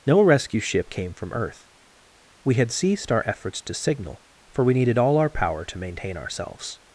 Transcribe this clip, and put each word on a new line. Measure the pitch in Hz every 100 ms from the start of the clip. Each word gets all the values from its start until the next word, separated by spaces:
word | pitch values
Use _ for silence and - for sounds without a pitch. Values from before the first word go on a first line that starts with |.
| -
No | 180
rescue | 202 139 - 113
ship | - 92 -
came | - 90
from | 87 92
Earth. | 120 98 - - _ _ _ _ _ _ _
We | 139
had | 123 117
ceased | - 185 202 -
our | 113
efforts | - - 95 -
to | -
signal, | 87 - 139 90 - _ _ -
for | -
we | 127
needed | 127 123 117
all | 127 151
our | 151
power | - 87 78
to | 82 92
maintain | 90 87 95 85
ourselves. | - - - - - - _